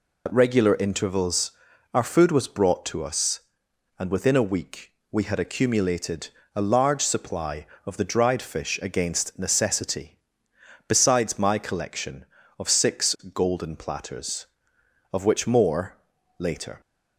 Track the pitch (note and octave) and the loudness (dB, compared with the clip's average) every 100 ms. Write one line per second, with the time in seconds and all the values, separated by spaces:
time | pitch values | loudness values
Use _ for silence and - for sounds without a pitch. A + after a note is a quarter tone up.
0 | _ _ - A#2 B2 B2 G#2+ G2 G2+ F#2+ | _ _ -2 2 4 6 4 4 0 -2
1 | G2+ F#2+ F2+ E2+ - _ _ _ _ C3 | -2 0 0 -2 -4 _ _ _ _ -2
2 | A#2 - F3 D3 - - F#2+ F2 - E2+ | 2 6 6 4 0 2 2 2 -2 -8
3 | C#2+ - - - _ _ _ _ _ _ | -6 -4 -4 -4 _ _ _ _ _ _
4 | F#2 F#2 C3 C3+ G#2 F#2 D2+ - - _ | -2 2 4 4 2 -2 -4 -18 -20 _
5 | _ G#2+ G2+ F#2+ F2 - B2+ A2 F#2 E2+ | _ -4 -2 -2 -4 -2 0 2 0 -2
6 | - E2 - _ _ G#2 G2+ A#2+ C3+ C#3+ | -6 -8 -10 _ _ -4 2 4 2 0
7 | - - - F2+ D#2 D2+ - - - F#2+ | -2 -4 -4 -6 -6 -8 -12 -14 -12 -6
8 | F#2 A#2 A#2+ B2+ - D#2+ - - F#2+ F#2 | -2 2 2 0 -6 -8 -6 -6 -4 -2
9 | F2 E2 - - F#2 - G#2 - - - | -2 -2 -6 -6 -2 0 0 -2 -4 -8
10 | C#2+ _ _ _ _ _ - - _ A2 | -10 _ _ _ _ _ -20 -20 _ 2
11 | - B2+ A2 - G2+ G#2+ - F2+ D#2 - | 4 4 0 0 2 2 -2 -6 -6 -8
12 | - C2+ - _ _ - F#2+ - B2 - | -10 -12 -20 _ _ -10 0 2 2 0
13 | - - F#2 - F#2 F2+ E2 D#2 - C#2+ | -4 -4 -8 -2 0 0 -6 -8 -8 -8
14 | - B1+ - - - _ _ _ _ _ | -10 -12 -8 -10 -12 _ _ _ _ _
15 | _ F#2+ G2 - - A#2+ F#2 D#2 F#2+ _ | _ 0 2 0 2 4 4 0 -6 _
16 | _ _ _ _ F2 D2 - - _ _ | _ _ _ _ -6 -6 -10 -14 _ _
17 | _ | _